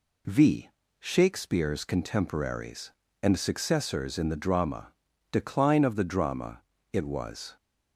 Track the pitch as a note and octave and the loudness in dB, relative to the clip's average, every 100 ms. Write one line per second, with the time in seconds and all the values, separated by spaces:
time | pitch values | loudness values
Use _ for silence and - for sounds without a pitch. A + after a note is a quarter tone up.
0 | _ _ - G2+ D3 - - _ _ _ | _ _ -2 6 6 4 -8 _ _ _
1 | - - F#3 - - F2+ D2+ D2 - F2+ | -2 2 2 2 -2 0 0 -2 -2 -2
2 | - A2 F2 D#2+ C2+ A#1+ A#1 A#1 - _ | 0 -2 -2 -2 -4 -6 -8 -14 -16 _
3 | _ _ G2+ F#2 - - - D#3+ - D2+ | _ _ 2 2 0 -4 -2 -2 -2 -4
4 | C2+ E2+ E2 D#2+ F2+ F2+ E2+ A#1+ - _ | -4 -2 -2 -2 0 0 0 -4 -14 _
5 | _ _ _ A2 - - C#3 D3+ C3+ G#2+ | _ _ _ -4 -2 2 4 6 4 2
6 | F2+ F#2 D2 B1+ A1+ A#1 _ _ _ G#2 | -2 0 -2 -4 -8 -14 _ _ _ -4
7 | C#2+ C#2 A1+ A1 - - _ _ _ | -2 -4 -6 -10 -14 -16 _ _ _